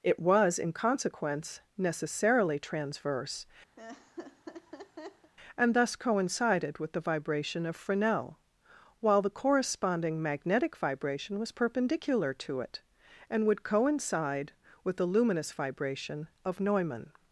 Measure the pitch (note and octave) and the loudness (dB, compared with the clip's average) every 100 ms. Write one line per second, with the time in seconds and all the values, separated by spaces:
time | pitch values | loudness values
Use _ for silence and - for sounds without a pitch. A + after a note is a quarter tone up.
0 | F3+ - E3+ G3+ F#3+ E3 E3 - A#3 C#4 | 2 2 4 6 4 2 -4 0 0 0
1 | F#3 - D3+ D3 - - _ - F3+ D#3+ | -2 -4 -4 -4 -6 -16 _ -2 -2 -2
2 | D#3 - G#3 B3 F3+ D3 - D#3 C#3+ C#3+ | -6 0 4 4 4 0 -4 -4 -4 -4
3 | C#3+ C3+ C#3+ - - - - - A3+ - | -2 -2 -4 -10 -12 -20 -20 -20 -18 -18
4 | - - C4+ _ - E4+ _ C#4 G4+ - | -16 -14 -14 _ -18 -18 _ -20 -18 -16
5 | F4 _ _ - - - A#3+ A#3 A#3+ - | -16 _ _ -20 -16 0 4 4 2 0
6 | B3+ G3+ F#3 - A#3+ F#3 D3+ - D#3 E3+ | 0 2 0 0 2 2 0 -6 -6 -4
7 | E3 D#3 D#3 D3 D3 E3+ E3 E3 - G3 | -2 -2 0 -2 -2 -4 -4 -6 -2 2
8 | A3 F#3 A#2 - _ _ _ - - _ | 2 0 -2 -14 _ _ _ -20 -20 _
9 | A3 G3+ G3 - C4+ C#4 B3+ - F#3+ F3 | 4 4 4 0 2 2 2 -2 0 0
10 | E3 D#3+ D#3+ C#3+ F3 G#3+ D#4+ - D3+ C3+ | 0 0 -2 -2 2 2 2 -2 -4 -2
11 | D3 C#3 - G3+ A3+ - A#3 B3+ B3 D#4+ | -4 -4 -6 -6 -6 -2 -2 0 0 -2
12 | - B3 C#3+ C3 - C3 A2+ - _ _ | 0 0 0 -4 -6 -6 -6 -10 _ _
13 | - - - A3+ G#3+ G#3 - G#3+ C4+ D4 | -20 -20 -4 0 2 2 2 2 4 0
14 | - F3 D3 C#3 D3 _ _ - F#3 F#3 | -2 -2 0 -2 -6 _ _ -6 -6 0
15 | F3+ G3+ A#3+ E3+ D3 - C#3 C3 C#3 C3+ | 2 4 4 2 -4 -6 -6 -2 -4 -4
16 | - D3+ D#3+ _ F#3+ F3+ G3 G3+ E3+ A#2 | -8 -8 -10 _ -8 -2 2 2 0 -4
17 | - _ _ | -12 _ _